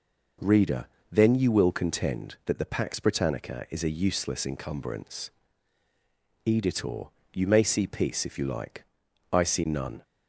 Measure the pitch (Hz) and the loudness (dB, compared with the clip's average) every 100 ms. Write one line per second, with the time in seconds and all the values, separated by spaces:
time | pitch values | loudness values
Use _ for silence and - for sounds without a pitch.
0 | _ _ _ _ 95 107 85 64 58 _ | _ _ _ _ 4 4 4 0 -6 _
1 | _ 90 110 127 127 107 90 - 87 - | _ 6 6 6 4 4 4 2 -4 -2
2 | 78 57 52 - - - - - 104 - | -4 -4 -10 -10 -6 -4 -4 -4 -4 0
3 | 107 - 85 69 - 62 - 78 80 78 | -2 2 0 0 -6 -10 -8 -4 -4 0
4 | 95 - - 65 69 69 85 73 62 53 | -2 -2 -6 -6 -6 -6 -6 -6 -6 -8
5 | - - - _ _ _ _ _ _ _ | -10 -14 -16 _ _ _ _ _ _ _
6 | _ _ _ _ - 110 95 - 64 55 | _ _ _ _ 0 0 0 -2 -6 -8
7 | - _ _ 95 92 107 107 - 95 - | -10 _ _ -4 4 4 4 0 -2 -2
8 | 73 - - - 67 57 53 - _ _ | -2 -2 -8 -4 -4 -4 -8 -14 _ _
9 | _ _ _ 90 85 - 80 73 64 57 | _ _ _ 0 2 0 -2 -2 -4 -10
10 | _ _ | _ _